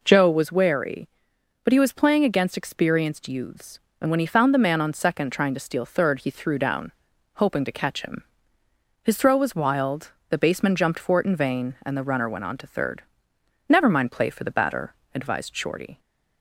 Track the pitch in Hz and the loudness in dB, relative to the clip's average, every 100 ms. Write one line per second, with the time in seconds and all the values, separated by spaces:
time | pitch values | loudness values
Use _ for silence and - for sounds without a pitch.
0 | - 196 180 156 156 175 185 139 - - | 8 8 8 4 0 2 2 0 -4 -10
1 | - _ _ _ _ _ - 262 269 - | -14 _ _ _ _ _ 2 4 4 2
2 | 294 302 285 196 185 - - - 160 160 | 2 4 2 2 -2 -4 -10 0 2 2
3 | 156 151 - 131 107 - - - _ _ | 0 -6 -8 -8 -8 -12 -20 -20 _ _
4 | 160 165 165 226 254 269 190 160 156 - | -2 -2 2 2 4 2 2 0 -2 -2
5 | 180 - 139 - 143 135 - 131 120 - | -4 -2 -8 -4 -4 -4 -6 -8 -4 0
6 | 165 135 143 - 170 143 131 71 - _ | 0 0 -6 -6 -6 -2 -2 -2 -8 _
7 | _ _ _ - 202 147 131 - 143 - | _ _ _ -2 -2 0 -4 -4 -4 -4
8 | - - _ _ _ _ _ _ _ _ | -12 -14 _ _ _ _ _ _ _ _
9 | - 208 269 269 269 165 139 139 135 147 | -2 2 4 4 0 -2 -2 0 -2 -4
10 | - _ _ 151 160 170 202 185 165 165 | -12 _ _ 0 2 2 0 2 0 -2
11 | - 180 196 170 135 127 123 131 - 139 | 0 0 0 -2 -2 -2 -6 -8 -6 -6
12 | 135 131 117 110 95 - - - 64 - | -2 -2 -2 -4 -8 -10 -10 -6 -6 -8
13 | _ _ _ _ _ _ - 330 285 147 | _ _ _ _ _ _ 2 4 4 2
14 | 127 - 117 - - - 82 64 - _ | -2 -2 -2 -2 -6 -2 -2 -4 -10 _
15 | _ 156 139 95 - - - - - - | _ -10 -6 -8 -6 -8 -8 -10 -14 -20
16 | _ _ _ _ | _ _ _ _